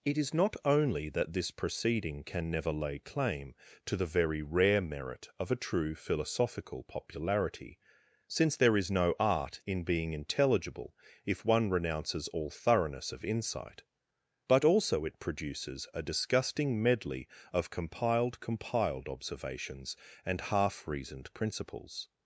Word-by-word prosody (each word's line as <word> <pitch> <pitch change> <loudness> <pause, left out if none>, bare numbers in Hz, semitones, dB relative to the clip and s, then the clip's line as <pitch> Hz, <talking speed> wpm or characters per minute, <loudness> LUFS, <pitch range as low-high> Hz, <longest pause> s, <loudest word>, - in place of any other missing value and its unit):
It 145 +1 0
is 150 -1 0
not 185 +6 +3
only 140 - +3
that - - -1
this - - -1
proceeding 100 -11 -1
can 85 -2 -4
never 80 -1 -1
lay 75 -2 -3
claim 70 -2 -3 0.3
to - - -1
the 95 -1 0
very 80 -1 +2
rare 90 +7 +5
merit 70 -7 -7
of - - -4
a - - +1
true 80 0 -1
philosophical 80 - -2
popularity, - - -3 0.5
since 160 -3 +3
there 120 -4 +6
is 95 -4 0
no 90 -3 +3
art 90 -11 +1
in 95 -3 -2
being 80 -2 0
intelligible 80 - +1 0.3
if - - -2
one 115 -2 +5
renounces 85 -4 -1
all 75 -2 -4
thoroughness - - +2
of - - -9
insight; 110 0 -3 0.6
but 130 +3 +7
also 170 - +5
it - - -7
produces 70 -2 -6
a - - -4
disgusting 130 -2 +1
medley 100 - +1 0.3
of - - 0
compiled 115 +7 0
compiled 110 - -1
observations 65 0 -6 0.3
and 90 0 -1
half 100 -3 +1
reasoned 65 -3 -7
principles. 110 -2 -5
90 Hz, 140 wpm, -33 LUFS, 75-115 Hz, 0.6 s, but